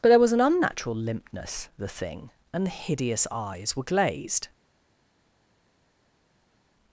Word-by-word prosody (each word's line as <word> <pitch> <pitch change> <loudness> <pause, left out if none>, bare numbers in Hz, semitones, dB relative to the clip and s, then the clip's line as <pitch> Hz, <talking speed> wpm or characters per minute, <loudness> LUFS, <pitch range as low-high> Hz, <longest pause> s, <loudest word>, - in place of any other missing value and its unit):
But 235 - +7
there 235 0 +11
was 240 -1 +6
an 240 - +5
unnatural 270 - +2
limpness 115 0 -6
the - - -7
thing, - - -9 0.2
and 175 +3 -1
the 185 - -2
hideous 125 -9 0
eyes 105 -3 -3
were 135 - -4
glazed. 190 +7 +1
145 Hz, 120 wpm, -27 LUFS, -, 0.2 s, there